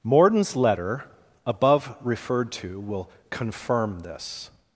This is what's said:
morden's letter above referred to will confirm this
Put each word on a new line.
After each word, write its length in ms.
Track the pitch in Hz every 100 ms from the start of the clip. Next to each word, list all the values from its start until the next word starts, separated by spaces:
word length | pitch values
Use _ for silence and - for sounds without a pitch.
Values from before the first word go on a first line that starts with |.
morden's 520 | 113 139 190 214 196
letter 500 | 131 120 92 90 131 - - _ _
above 500 | - 110 135 147 131 -
referred 500 | 123 113 - 123 117
to 260 | - 92 95
will 300 | 101 98 90 - _
confirm 720 | - 113 - - 120 110 90
this 500 | 85 76 - - - _ _